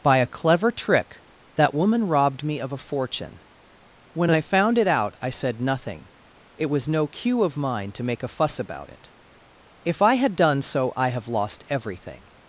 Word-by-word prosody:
By 135 -3 +6
a 125 - +4
clever 170 - +2
trick, - - 0 0.3
that 150 -2 +4
woman 210 +7 +2
robbed 140 -3 +2
me 150 -1 -3
of 135 +1 -7
a - - -5
fortune. 135 -2 -6 0.7
When 170 +1 +2
I 160 -1 +5
found 200 +8 +3
it 220 -5 +4
out 105 -10 +1
I 125 - -3
said 125 -2 -4
nothing. 135 0 -4 0.5
It 155 - -2
was 145 -1 -1
no 155 -1 +1
cue 240 - 0
of 150 -6 -2
mine 120 -8 -3
to 115 +4 -8
make 120 -2 -4
a - - -4
fuss - - -1
about - - -9
it. - - -21 0.7
If 170 +3 -2
I 215 +4 +7
had 260 -7 +1
done 150 -6 +4
so 135 -2 -2
I 130 0 +1
have 125 -3 -6
lost 105 -3 -4
everything. 110 -10 -7
145 Hz, 190 wpm, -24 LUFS, 125-170 Hz, 0.7 s, I